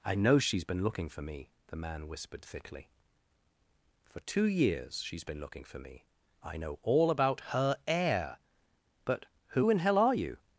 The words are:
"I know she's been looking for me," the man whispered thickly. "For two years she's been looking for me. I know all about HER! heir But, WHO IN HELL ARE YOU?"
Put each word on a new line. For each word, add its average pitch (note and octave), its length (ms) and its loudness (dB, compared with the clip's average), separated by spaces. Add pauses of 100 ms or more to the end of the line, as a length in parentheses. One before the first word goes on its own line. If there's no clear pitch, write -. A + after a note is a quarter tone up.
"I G2 120 0
know A2+ 240 6
she's G2 240 0
been F2+ 200 -4
looking F2+ 260 -2
for - 120 -10
me," D2 280 -10 (180)
the - 80 -12
man D#2+ 320 -8
whispered D2+ 360 -12
thickly. - 460 -14 (1200)
"For - 120 -12
two - 240 0
years G#2 560 2
she's - 220 -8
been D2+ 160 -8
looking C#2+ 240 -10
for - 160 -14
me. C2 260 -16 (380)
I E2 140 -8
know D#2 260 -6
all D#3+ 280 4
about C3+ 280 2 (120)
HER! C3+ 260 2 (100)
heir B2+ 500 0 (680)
But, - 200 -2 (240)
WHO C3+ 200 4
IN G#3 100 4
HELL G3 180 2
ARE A#3+ 180 4
YOU?" D#2+ 240 -4 (220)